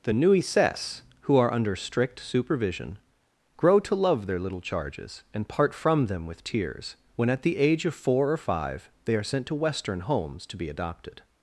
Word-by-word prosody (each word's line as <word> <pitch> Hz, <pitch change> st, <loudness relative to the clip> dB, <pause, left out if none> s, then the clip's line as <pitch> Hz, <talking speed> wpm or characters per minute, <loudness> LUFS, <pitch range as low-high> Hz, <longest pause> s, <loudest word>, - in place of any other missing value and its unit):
The 110 Hz, -, 0 dB
nui 180 Hz, -, +6 dB
ses, -, -, +1 dB, 0.2 s
who 140 Hz, -, +4 dB
are 120 Hz, -2 st, +5 dB
under 110 Hz, -5 st, 0 dB
strict 125 Hz, +6 st, -2 dB
supervision, 110 Hz, -, -2 dB, 0.6 s
grow 185 Hz, +5 st, +7 dB
to 205 Hz, 0 st, -1 dB
love 175 Hz, -, +2 dB
their 95 Hz, -2 st, -2 dB
little 95 Hz, 0 st, -6 dB
charges 90 Hz, -, -7 dB
and 105 Hz, 0 st, -6 dB
part 145 Hz, -1 st, +2 dB
from 160 Hz, -4 st, +3 dB
them 95 Hz, -6 st, -6 dB
with 85 Hz, 0 st, -12 dB
tears -, -, -5 dB, 0.2 s
when, 120 Hz, 0 st, +2 dB
at 130 Hz, +1 st, 0 dB
the 170 Hz, -, +1 dB
age 160 Hz, +4 st, +3 dB
of 170 Hz, -, -1 dB
four 135 Hz, +2 st, +2 dB
or 160 Hz, -, +1 dB
five, 75 Hz, -, -5 dB
they 115 Hz, -1 st, +1 dB
are 105 Hz, -, -4 dB
sent 130 Hz, +4 st, -2 dB
to 155 Hz, -, -3 dB
Western 145 Hz, -, -2 dB
homes 80 Hz, -5 st, -3 dB
to -, -, -11 dB
be 85 Hz, -2 st, -6 dB
adopted. 85 Hz, +3 st, -9 dB
120 Hz, 195 wpm, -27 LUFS, 95-150 Hz, 0.6 s, grow